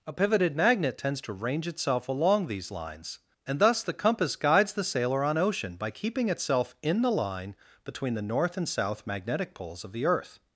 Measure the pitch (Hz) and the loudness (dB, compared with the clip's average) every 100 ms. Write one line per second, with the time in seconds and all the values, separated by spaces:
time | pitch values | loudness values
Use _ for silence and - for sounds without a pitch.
0 | - 143 202 208 180 143 202 233 147 - | -10 0 2 4 2 4 4 4 0 0
1 | 139 143 - 95 113 151 165 165 - 127 | -4 -4 -6 -4 -2 -2 -2 -4 0 0
2 | - 135 170 208 156 98 87 92 80 78 | 0 0 4 4 0 -4 -6 -8 -8 -10
3 | 80 - _ _ - 143 214 233 - - | -14 -16 _ _ -6 4 4 4 -4 0
4 | 208 233 165 - 147 170 208 - 185 131 | 0 2 -2 2 4 6 4 -2 -2 0
5 | 123 135 143 156 196 196 95 90 107 - | 0 2 2 2 0 -2 -6 -6 -6 -4
6 | 220 226 226 170 - 131 123 - 147 196 | -4 -2 -2 -2 2 2 0 -2 0 2
7 | 247 196 98 95 98 98 - _ - - | 2 2 0 -4 -8 -12 -20 _ -12 -4
8 | 131 110 104 120 170 180 170 - 101 107 | -2 -2 0 0 0 -2 -2 0 -2 -2
9 | - 101 95 151 175 - 87 85 104 113 | -4 -6 -2 -4 -4 -8 -10 -10 -10 -2
10 | 147 165 - - _ | 0 0 -2 -20 _